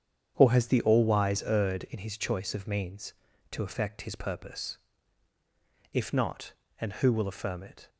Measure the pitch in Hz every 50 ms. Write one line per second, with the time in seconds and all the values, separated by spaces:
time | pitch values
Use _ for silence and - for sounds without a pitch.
0 | _ _ _ _ _ _ _ - 143 117 120 127 117 - 131 120 - 117 110 117
1 | 117 110 107 104 101 98 101 101 - - 110 107 101 95 95 92 - - - 95
2 | 95 110 - - - - 113 95 98 - - 101 98 107 101 104 95 90 95 101
3 | - - - _ _ _ _ _ _ _ - - 104 90 - - 107 101 - -
4 | - 104 - _ - 101 90 - - - - - - - - _ _ _ _ _
5 | _ _ _ _ _ _ _ _ _ _ _ _ _ _ _ _ _ _ - 127
6 | 110 - - 135 117 92 98 - - - - _ _ _ _ _ 117 101 92 -
7 | - 127 117 110 104 98 - - - 101 92 87 92 113 - - - _ _